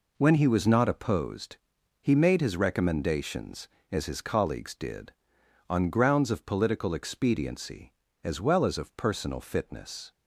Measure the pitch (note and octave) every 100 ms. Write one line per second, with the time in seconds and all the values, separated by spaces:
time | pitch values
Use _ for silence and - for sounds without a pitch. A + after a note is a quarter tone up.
0 | _ _ C#3+ D#3+ C#3+ A2 G#2+ A#2 A#2 -
1 | - F#2 B1+ G#1 - - _ _ _ _
2 | - C#3 E3+ F#3 C3 F2 G2 G2 F2+ D#2
3 | D2+ D2+ - C#2 G1+ - - _ _ F2+
4 | D#2+ C#2 - A2+ F#2 B1+ - - B1+ G#1
5 | G#1+ _ _ _ _ _ _ F2+ F2+ A2
6 | B2+ C#3+ B2+ G#2 - G2+ A2 A2 G2 D#2+
7 | - - B2+ G#2+ C2 B1 - - - _
8 | _ _ F2 D#2+ A2+ F3+ A2+ D#2+ C#2+ -
9 | A#2 G2 C#2+ B1+ - F2+ - A1 - -
10 | - _